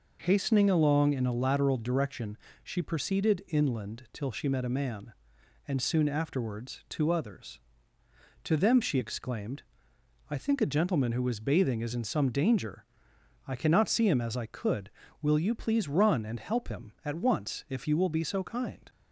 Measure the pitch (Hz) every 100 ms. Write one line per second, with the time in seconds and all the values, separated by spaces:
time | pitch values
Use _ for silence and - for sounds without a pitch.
0 | _ _ - 196 - 208 202 175 151 143
1 | 147 139 127 120 127 139 139 127 113 127
2 | 139 - 107 104 - - - - - 160
3 | - 196 208 185 - 151 147 117 101 113
4 | - - 139 - 143 131 123 131 139 107
5 | 113 - _ _ _ _ - 135 - 160
6 | 151 143 160 131 113 104 127 - _ -
7 | 151 170 107 - - - _ _ _ _
8 | _ _ - _ - 156 196 254 - 131
9 | 110 - 135 113 104 139 _ _ _ _
10 | _ _ _ 143 - 285 175 147 180 175
11 | 120 120 127 107 110 156 156 113 117 120
12 | 113 160 135 127 180 226 113 90 _ _
13 | _ _ _ _ - 127 156 170 220 -
14 | 220 127 117 117 113 - 226 117 95 _
15 | - _ 147 151 180 233 - 226 156 147
16 | 214 135 107 117 - 233 - 110 131 -
17 | 147 156 240 143 104 - - 135 - 151
18 | 180 156 160 196 185 233 247 90 - _
19 | _